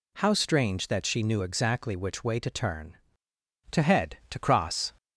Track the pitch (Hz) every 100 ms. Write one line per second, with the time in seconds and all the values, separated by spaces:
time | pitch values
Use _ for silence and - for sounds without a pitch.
0 | _ - 202 208 - 151 117 92 - 101
1 | - 120 107 110 92 - 113 123 - 92
2 | 95 - 120 117 127 - 107 78 78 -
3 | _ _ _ _ _ _ - - 151 180
4 | 80 - _ - - 120 82 - - _
5 | _